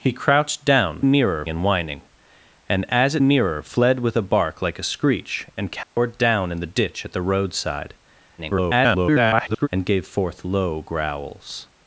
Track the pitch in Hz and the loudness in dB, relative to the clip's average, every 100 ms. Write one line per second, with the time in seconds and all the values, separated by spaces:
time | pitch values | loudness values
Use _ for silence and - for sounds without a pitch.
0 | 131 123 - 143 151 - - 135 90 78 | -2 -2 2 2 2 -4 2 2 2 0
1 | 135 139 113 80 76 80 95 92 80 69 | 2 4 2 0 -4 -2 0 0 -2 -10
2 | - _ _ _ _ _ _ 95 - 123 | -16 _ _ _ _ _ _ -2 0 2
3 | 135 151 139 143 98 76 - - 120 131 | 2 2 4 4 2 -2 -4 2 2 2
4 | 120 113 98 107 80 - 90 - - - | 0 -2 0 0 0 -2 -4 -4 -8 -2
5 | 147 107 - - - - 101 - - - | 0 0 -4 -12 -10 -8 -8 -8 -6 -2
6 | 120 110 120 107 90 85 85 110 101 - | -2 2 2 2 0 -4 -4 -2 -2 -4
7 | - 92 90 95 98 - - 71 78 - | -8 -4 0 0 0 -4 -6 -6 -8 -16
8 | _ _ _ - 80 95 90 123 127 90 | _ _ _ -12 -2 0 2 4 4 4
9 | 90 147 113 110 - 107 143 95 92 98 | 2 4 4 2 -2 -4 -2 -2 0 -2
10 | - - 92 - 92 98 92 78 78 80 | -2 -4 -4 -6 -2 0 0 -4 -4 -4
11 | 76 73 71 - - - - _ | -4 -6 -10 -14 -16 -16 -18 _